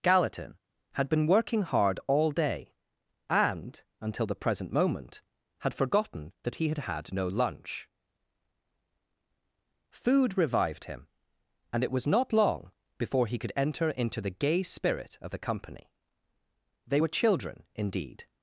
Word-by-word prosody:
Gallatin 185 Hz, -1 st, +3 dB, 0.4 s
had 140 Hz, -1 st, 0 dB
been 155 Hz, -1 st, +3 dB
working 220 Hz, +4 st, +4 dB
hard 100 Hz, -, +2 dB
all 150 Hz, +3 st, +4 dB
day 145 Hz, -, -1 dB, 0.6 s
and -, -, +1 dB, 0.2 s
until 110 Hz, -1 st, -2 dB
the -, -, -5 dB
present -, -, 0 dB
moment -, -, 0 dB, 0.4 s
had -, -, -2 dB
forgotten 130 Hz, -, 0 dB
that 120 Hz, -, -3 dB
he 160 Hz, -1 st, 0 dB
had 155 Hz, 0 st, -2 dB
had 85 Hz, -, -5 dB
no 95 Hz, -1 st, 0 dB
lunch. 115 Hz, +7 st, -2 dB, 2.0 s
Food 255 Hz, -5 st, +3 dB
revived 160 Hz, -10 st, +1 dB
him -, -, -11 dB, 0.7 s
and 120 Hz, +1 st, +1 dB
it 125 Hz, -, 0 dB
was 130 Hz, +1 st, -1 dB
not 235 Hz, -, +3 dB
long 205 Hz, -, +3 dB, 0.3 s
before 125 Hz, +1 st, +1 dB
he 120 Hz, +2 st, -3 dB
could -, -, -5 dB
enter 150 Hz, +4 st, +1 dB
into 125 Hz, -6 st, -2 dB
the 100 Hz, -, -3 dB
gay 150 Hz, -, +1 dB
spirit 180 Hz, -, -1 dB
of -, -, -11 dB
the -, -, -6 dB
company. -, -, -6 dB, 1.0 s
They 140 Hz, +4 st, +3 dB
were 160 Hz, +2 st, +3 dB
children, 200 Hz, +4 st, +1 dB
indeed. 95 Hz, -, -4 dB
140 Hz, 140 wpm, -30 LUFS, 110-175 Hz, 2.0 s, working